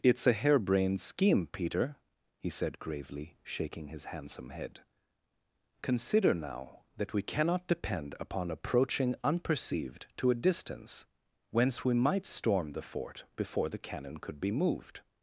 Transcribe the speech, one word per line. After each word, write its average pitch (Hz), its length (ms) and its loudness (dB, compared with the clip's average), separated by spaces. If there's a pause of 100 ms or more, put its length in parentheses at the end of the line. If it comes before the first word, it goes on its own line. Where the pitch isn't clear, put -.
"It's 123 220 6
a 123 80 6
harebrained 98 640 4
scheme, 156 460 4
Peter," 95 520 -2 (420)
he - 100 -4
said 82 300 -2
gravely, 73 640 -8
shaking 78 460 -6
his 76 180 -8 (100)
handsome 71 360 -8
head. 76 280 -8 (1000)
"Consider 139 520 2
now 67 500 -6 (120)
that - 180 -4
we 104 80 2
cannot 165 460 -2
depend 78 540 -2
upon 90 280 -4
approaching 123 760 0
unperceived 123 920 -2
to 127 160 2
a 120 80 2
distance - 680 -2 (440)
whence 123 320 4
we 123 120 2
might 147 300 2
storm 92 460 2
the 78 120 -6
fort - 420 -8 (100)
before 92 340 0
the - 100 -6
cannon 71 400 -8
could 76 200 -10
be 101 140 0
moved. 120 480 -2 (220)